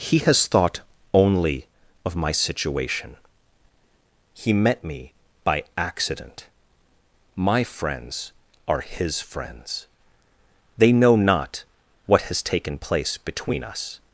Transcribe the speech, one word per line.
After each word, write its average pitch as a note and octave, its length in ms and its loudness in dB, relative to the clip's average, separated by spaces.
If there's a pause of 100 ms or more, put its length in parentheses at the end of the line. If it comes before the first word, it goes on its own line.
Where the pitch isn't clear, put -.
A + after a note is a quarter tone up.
He - 160 2
has D3+ 300 4
thought F2+ 340 2 (320)
only F#2 540 4 (380)
of E2 100 -4
my D#2 160 -2
situation. - 840 -4 (1120)
He - 220 0
met G#2+ 280 2
me C2+ 300 -12 (320)
by D2+ 200 -2 (120)
accident. - 720 -8 (920)
My G2+ 280 2
friends C2 680 -8 (340)
are D2 140 0
his - 400 -4
friends. - 680 -12 (920)
They A#2 160 8
know A#2+ 220 6
not F#2+ 480 0 (420)
what G2 160 6
has - 200 -6
taken D2+ 360 -4
place - 400 -4
between - 440 -6
us. - 380 -12 (140)